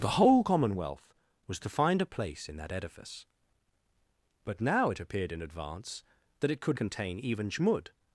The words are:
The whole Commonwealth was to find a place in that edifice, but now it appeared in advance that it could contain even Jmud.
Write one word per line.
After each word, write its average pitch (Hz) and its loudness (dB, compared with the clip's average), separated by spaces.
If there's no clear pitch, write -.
The 104 0
whole 247 8
Commonwealth 101 0
was 92 -6
to - -8
find 160 2
a 160 -2
place 87 -8
in 76 -10
that 78 -8
edifice, - -10
but 104 -6
now 170 2
it 101 -2
appeared 90 -4
in 82 -6
advance 80 -8
that 143 2
it 151 -2
could 143 0
contain 98 -4
even 107 -2
Jmud. 175 0